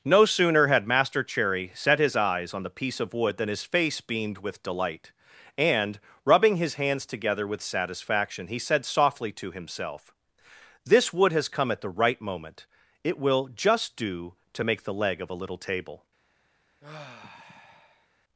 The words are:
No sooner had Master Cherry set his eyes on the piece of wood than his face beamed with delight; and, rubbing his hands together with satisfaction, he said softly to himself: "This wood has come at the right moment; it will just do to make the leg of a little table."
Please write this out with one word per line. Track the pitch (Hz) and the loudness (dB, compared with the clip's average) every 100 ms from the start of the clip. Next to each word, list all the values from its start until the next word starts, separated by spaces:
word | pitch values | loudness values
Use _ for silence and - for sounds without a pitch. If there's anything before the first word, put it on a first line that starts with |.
No | 135 190 | 6 6
sooner | 214 - 175 156 | 6 4 4 6
had | 143 131 104 | 6 4 4
Master | 127 127 143 | 2 2 -2
Cherry | 127 - 104 92 92 | -2 -2 0 0 -6
set | - 143 147 | -4 2 4
his | 143 | 4
eyes | 120 101 90 87 | 2 0 0 -4
on | 101 | -8
the | 92 | -10
piece | - 131 - | -6 -8 -4
of | 110 | -6
wood | 117 113 98 | 0 -2 0
than | 104 | -4
his | 104 | -4
face | - 175 160 - | -2 -2 0 -4
beamed | - 113 107 95 | -8 -6 -4 -6
with | 101 - | -8 -8
delight; | - 90 90 82 - _ _ - - - | -8 -4 -4 -6 -18 _ _ -20 -14 -2
and, | 160 120 104 101 _ _ | 2 2 0 -6 _ _
rubbing | - 170 214 | 4 6 6
his | 180 165 | 4 -2
hands | - 139 139 | -2 -2 -2
together | - 110 107 104 | -6 -4 -2 -2
with | 101 104 | -2 -6
satisfaction, | - 98 90 92 - 104 101 - 90 | -4 -4 -4 -6 -2 0 0 -6 -8
he | 123 | -8
said | - 151 | -2 -2
softly | - - 143 - 110 | 0 2 2 2 -8
to | - 95 | -8 -10
himself: | 92 82 - 85 76 _ _ _ _ _ - - _ | -10 -12 -8 -8 -10 _ _ _ _ _ -20 -20 _
"This | 123 226 - | 4 4 4
wood | 170 190 | 2 2
has | 160 139 | 2 -2
come | - 131 | -2 -2
at | 104 | -2
the | 101 | -6
right | 87 117 131 | 0 0 2
moment; | 104 90 80 - - _ _ _ | -6 -8 -10 -18 -20 _ _ _
it | 151 160 | -6 -2
will | 139 131 131 | 0 0 -2
just | 120 196 226 - | -2 2 2 -2
do | - 110 90 87 _ _ | -6 -6 -6 -10 _ _
to | - | -6
make | 113 107 | -2 -2
the | - | -4
leg | 101 104 87 | -2 -2 -2
of | 90 | -8
a | 90 | -8
little | 95 92 | -8 -10
table." | - 92 85 76 _ _ _ _ _ _ _ _ 147 151 139 117 - - - - - _ _ _ _ _ _ | -6 -6 -6 -16 _ _ _ _ _ _ _ _ -20 -18 -18 -20 -20 -20 -20 -20 -20 _ _ _ _ _ _